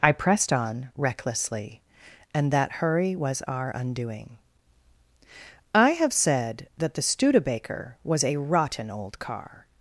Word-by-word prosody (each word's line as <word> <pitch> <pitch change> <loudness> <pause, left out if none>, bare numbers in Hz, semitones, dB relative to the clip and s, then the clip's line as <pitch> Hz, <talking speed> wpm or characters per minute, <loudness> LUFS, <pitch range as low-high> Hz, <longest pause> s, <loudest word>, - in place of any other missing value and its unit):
I 150 - +10
pressed 190 +6 +2
on 120 0 -1
recklessly, 115 -5 -3 0.5
and 145 -2 +1
that 140 -1 +2
hurry 170 +3 0
was 135 -6 -3
our 130 0 -4
undoing. 120 -1 -7 1.4
I 230 +7 +8
have 320 -5 +1
said 120 -7 +2
that 160 -1 -2
the 150 - -4
Studebaker 130 - +1
was 155 -1 +2
a 140 +2 0
rotten 145 -7 0
old 100 -1 -11
car. - - -11
135 Hz, 130 wpm, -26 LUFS, 120-160 Hz, 1.4 s, I